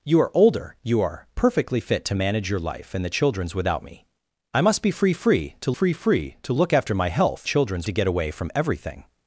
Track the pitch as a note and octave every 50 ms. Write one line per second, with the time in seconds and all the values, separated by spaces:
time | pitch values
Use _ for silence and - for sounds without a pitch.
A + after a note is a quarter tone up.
0 | _ C#3+ D#3+ D#3+ C3 - - D#3+ G3+ A3+ C#3+ - - D#2 - _ _ A2+ A#2 A2
1 | G2 D#2 D#2 - - _ _ - - B3 - - - - C3 A#2 - - A2+ -
2 | - - G2+ G2 F#2+ G2 G#2 A2 G2 F2+ G2+ F#2 E2 D#2+ C2 A#1+ - - - F#2+
3 | F2+ F2 - - D3 C#3+ A2 G2 F2+ E2+ - F#2+ E2+ F#2 E2 C#2 - A#1+ B1+ -
4 | _ _ _ _ _ _ _ _ _ _ - B2 D#3+ G#3+ G#3 - - G#3 E3+ -
5 | G3+ F#3+ E3+ - - A#3 F3+ F#2+ D2+ C2+ - _ - C3 B2+ - F#3+ F3+ D#3+ -
6 | - A3+ F#3 G2+ D2+ C2 - _ - - B2 C3+ F3+ E3+ D#3+ C#3 - - G#2+ F#2+
7 | F2+ F2 E2 C#3+ F#3+ - C2 - - - - D3 C#3 G#2 F#2+ F2 E2 A2 F2+ G#2
8 | G2 F#2 F2 F2+ D#2+ D2+ - - F2 D#2 - C#3 D#3+ D#3+ F2+ D#2 - D#2+ C2+ -
9 | - _ _ _ _